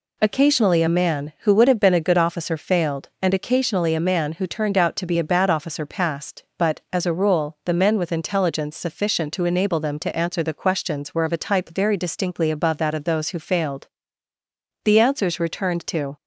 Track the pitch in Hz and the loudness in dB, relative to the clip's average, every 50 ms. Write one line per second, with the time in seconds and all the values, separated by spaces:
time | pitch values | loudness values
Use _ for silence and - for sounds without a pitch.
0 | _ _ _ _ 220 214 - - 277 294 285 - 226 190 175 165 165 165 170 175 | _ _ _ _ -2 0 2 4 4 4 4 4 4 4 4 4 4 2 2 2
1 | 180 175 156 143 143 156 _ _ - 214 196 208 233 262 254 202 - 190 180 170 | 2 2 0 -2 -4 -8 _ _ 2 4 6 6 6 4 4 4 4 4 4 4
2 | 156 - 175 175 165 170 - 175 - - 165 151 - - 185 175 165 147 139 139 | 2 2 2 4 2 0 -2 -6 -4 -4 -6 -6 -2 0 0 0 2 0 -2 -4
3 | - _ _ _ - 185 185 190 - - 247 262 254 - 220 185 170 165 160 160 | -8 _ _ _ 0 0 0 0 0 0 0 0 0 0 0 0 0 2 0 0
4 | 165 185 185 170 156 147 165 - 190 175 - - 214 208 190 196 175 165 - - | 0 0 0 0 0 -2 -4 -4 -6 -6 -4 -4 -2 0 2 2 2 2 0 -4
5 | 185 165 175 170 160 156 175 180 190 190 165 151 - 160 - - 151 - - - | -4 -2 -2 -2 0 2 2 2 2 2 0 -2 -2 -8 -8 -8 -8 -8 -4 -4
6 | 185 160 139 143 - - - - _ _ _ _ 175 160 151 - _ _ - 180 | -2 -2 -2 -6 -10 -16 -18 -20 _ _ _ _ 0 0 0 -4 _ _ -6 -2
7 | 165 175 160 175 196 208 185 160 147 151 - _ _ 175 170 170 185 208 220 202 | -2 -2 -2 0 2 2 2 2 0 -4 -8 _ _ -2 0 2 2 2 2 0
8 | 180 - 170 165 160 - - 196 190 170 147 - 151 151 - - - 165 - - | -2 -2 -2 -4 -4 -2 -2 0 0 0 -2 -2 -6 -6 -8 -8 -10 -10 -4 -4
9 | 202 208 - - 165 - - - 175 175 175 180 196 196 180 156 156 147 143 151 | -4 -2 -2 -4 -4 -4 -4 -4 -2 0 0 0 0 0 -2 -2 -2 -4 -6 -4
10 | - 185 - 160 170 175 - 175 156 160 151 _ - 185 190 - - - 151 143 | -6 -6 -4 -2 -4 -2 -2 -4 -4 -4 -6 _ -2 -2 -2 -2 -4 -4 -6 -6
11 | 143 - _ 165 165 151 170 160 - - 202 185 180 - 165 - 196 214 208 175 | -6 -4 _ -2 -2 -2 -2 -6 -2 -2 -2 -2 -2 -4 -4 -2 0 0 0 -2
12 | - 160 - - - 180 175 - 165 156 156 151 175 165 160 151 160 151 156 151 | -2 -6 -4 -4 -6 -6 -2 -2 0 0 0 0 0 -2 0 0 -2 -2 -2 -2
13 | 147 175 165 156 151 - - 165 - - 185 170 165 143 139 135 - _ _ _ | -2 -2 -2 -2 -2 -4 -6 -8 -4 -2 -2 -2 0 -4 -6 -8 -12 _ _ _
14 | _ _ _ _ _ _ _ _ _ _ _ _ _ _ _ _ _ 214 208 214 | _ _ _ _ _ _ _ _ _ _ _ _ _ _ _ _ _ 4 6 6
15 | 226 262 277 - 202 180 - - 170 165 - - 202 185 175 170 - - - 160 | 4 4 2 0 -2 -2 0 -2 -4 -4 -2 -4 -2 -2 -2 -2 -4 -4 -4 -4
16 | 143 139 147 _ _ | -4 -4 -8 _ _